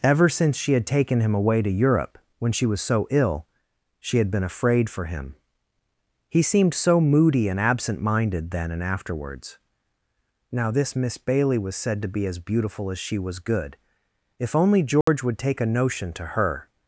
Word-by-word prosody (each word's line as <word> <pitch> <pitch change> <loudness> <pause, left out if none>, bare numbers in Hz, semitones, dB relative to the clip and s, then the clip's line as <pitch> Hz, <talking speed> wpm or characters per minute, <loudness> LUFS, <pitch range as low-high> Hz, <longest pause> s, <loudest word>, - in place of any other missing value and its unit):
Ever 145 +6 +6
since 150 -2 +1
she 145 - 0
had 125 -5 +1
taken 135 -3 +1
him 110 -1 +1
away 110 +3 +2
to 105 -2 -1
Europe, 120 +4 +1 0.2
when 115 0 -1
she 125 - 0
was 105 -5 0
so 110 -5 0
ill, 125 - +1 0.5
she - - -3
had 110 -5 +2
been 100 -2 -1
afraid 120 +5 +1
for 95 -3 -7
him. 75 -4 -9 0.9
He 165 +2 +3
seemed 185 0 +3
so 170 +2 +4
moody 145 -6 +4
and 95 +1 -3
absent 115 -2 0
minded 105 -6 -1
then 85 -2 -5
and 85 +1 -6
afterwards. 80 -8 -7 0.9
Now 120 -2 -2
this 135 +4 -1
Miss 125 -3 -3
Bailey 135 -1 +1
was 95 -3 -5
said 105 +1 -3
to 105 - -4
be 100 +1 -3
as 90 -2 -6
beautiful 105 +1 -4
as 95 - -8
she 105 +3 -4
was 95 -1 -7
good. 100 -9 -4 0.6
If 120 +1 -5
only 190 +4 +5
George 150 +1 +2
would 120 -3 -2
take 135 +2 -2
a 120 - 0
notion 115 -6 -1
to - - -9
her! - - -2
115 Hz, 190 wpm, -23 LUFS, 95-135 Hz, 0.9 s, Ever